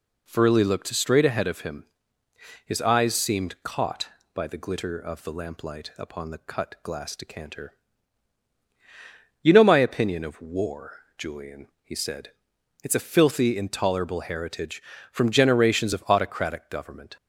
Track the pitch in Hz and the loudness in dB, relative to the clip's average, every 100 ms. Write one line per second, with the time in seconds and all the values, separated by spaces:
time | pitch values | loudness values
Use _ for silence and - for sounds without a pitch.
0 | _ _ _ - 117 117 101 95 - 117 | _ _ _ 2 4 6 4 0 -2 -6
1 | - 131 147 117 95 82 82 73 _ _ | 2 4 4 0 -4 -6 -10 -12 _ _
2 | _ _ _ _ - - _ 113 - 120 | _ _ _ _ -20 -20 _ -4 2 2
3 | 117 110 - 101 90 - - - 110 - | 2 -2 -2 -2 -4 -10 -10 -4 -4 -6
4 | - _ _ - 78 85 - 92 90 85 | -14 _ _ -10 -8 -10 -8 -6 -6 -8
5 | 82 82 - 80 85 80 80 76 - - | -8 -10 -10 -10 -10 -10 -12 -12 -16 -14
6 | - - 82 80 - - - - - 76 | -14 -10 -12 -12 -10 -8 -8 -10 -10 -10
7 | 73 - - - 78 - 73 _ _ _ | -10 -14 -14 -14 -14 -14 -16 _ _ _
8 | _ _ _ _ _ _ _ _ _ - | _ _ _ _ _ _ _ _ _ -20
9 | - - _ _ 151 202 208 151 123 - | -20 -20 _ _ 8 8 8 6 4 0
10 | 107 85 80 - 80 90 95 71 69 - | -2 -2 -6 -10 -8 -4 -4 -6 -16 -20
11 | _ - 82 73 71 69 69 _ _ - | _ -12 -10 -10 -14 -16 -20 _ _ -8
12 | - 71 - _ _ _ _ _ - 123 | -6 -8 -14 _ _ _ _ _ -4 -4
13 | - 170 151 - 120 101 98 - 98 92 | 2 6 6 4 0 0 -6 -2 0 0
14 | 85 87 - 82 85 - 80 - - - | -2 -6 -6 -8 -8 -8 -10 -10 -18 -20
15 | - - 120 107 131 123 113 107 110 101 | -14 0 2 4 4 6 4 4 -2 -4
16 | - 101 95 - 85 80 _ 76 73 71 | 2 0 0 -4 -4 -4 _ -12 -12 -18
17 | 71 - | -20 -20